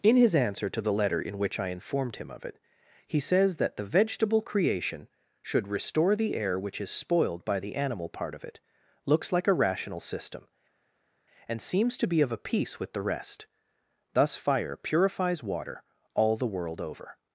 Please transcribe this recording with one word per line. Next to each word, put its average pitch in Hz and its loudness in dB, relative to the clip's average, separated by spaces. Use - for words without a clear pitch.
In 226 6
his 240 6
answer 110 2
to 107 -2
the 104 2
letter 101 2
in 101 -6
which 98 -2
I 98 -2
informed 117 -4
him 71 -10
of - -14
it, - -10
he - 0
says, 185 2
"That - 0
the 107 -6
vegetable 214 2
creation 104 -2
should 110 0
restore 156 0
the 139 -2
air 95 0
which 98 -6
is 98 -6
spoiled 110 0
by 101 0
the 101 -6
animal 117 -4
part 76 -6
of 76 -12
it, - -14
looks 151 2
like 180 2
a 202 6
rational 95 0
system, - -6
and 117 -2
seems 226 2
to 220 2
be 165 2
of 131 4
a 113 -2
piece - -2
with - -4
the 101 -2
rest. - -4
Thus 143 2
fire 98 -2
purifies 180 0
water 85 -6
all 110 2
the 120 -2
world 87 -4
over. 80 -8